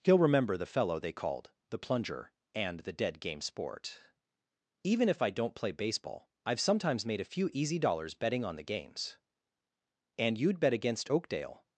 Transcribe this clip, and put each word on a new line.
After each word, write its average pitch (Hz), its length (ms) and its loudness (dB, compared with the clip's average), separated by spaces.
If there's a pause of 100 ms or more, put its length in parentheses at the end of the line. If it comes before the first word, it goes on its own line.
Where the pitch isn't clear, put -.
He'll 185 140 8
remember 139 400 6
the 87 80 -2
fellow 90 340 0
they 85 120 -4
called 69 400 -6 (180)
'the 113 80 -6
plunger,' 87 540 -4 (240)
and 90 240 -4
'the 90 140 -8
dead 87 260 -2
game 76 220 -6
sport.' - 580 -8 (840)
Even 226 260 4
if - 120 2
I 117 80 4
don't 113 240 -2
play 107 180 -4
baseball, - 560 -6 (180)
I've 120 140 0
sometimes 180 460 0
made 110 160 -2
a 95 40 -4
few 185 280 -2
easy 147 240 -2
dollars 82 380 0
betting 120 280 0
on 90 120 -4
the 76 80 -12
games." - 540 -8 (1000)
"And 113 200 2
you'd 170 220 2
bet 143 140 4
against 117 400 -2
Oakdale?" 82 540 -2 (120)